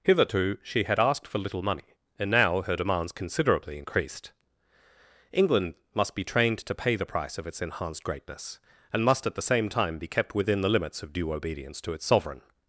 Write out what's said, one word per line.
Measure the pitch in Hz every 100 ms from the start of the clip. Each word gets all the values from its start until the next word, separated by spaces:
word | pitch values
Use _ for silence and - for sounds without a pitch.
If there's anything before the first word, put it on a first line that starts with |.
Hitherto | - 180 123 98 95 101
she | - 120
had | 101 104
asked | 120 147 -
for | 107
little | 98 92
money; | 98 80 _ _ _ -
and | 101
now | 117 101 90
her | 95
demands | 87 90 90 85
considerably | - 90 - 143 82 - 73
increased. | - 98 71 - - _ _ _ _ _ _ _ _ _ _
England | - 190 113 87 - _
must | 107 101
be | -
trained | 95 120 117 113
to | -
pay | - 127 110
the | 92
price | 85 71 -
of | 80
its | -
enhanced | 85 - 87 78
greatness, | - 73 - 73 - - _ _ _
and | 113
must | 113 131 -
at |
the | -
same | - 123 107
time | 120 92 80
be | -
kept | - 107
within | 104 98 101
the | 95
limits | 110 78 -
of | 80
due | 76 80
obedience | 78 82 73 67 -
to | -
its | 80 -
Sovereign. | 113 78 65 _ _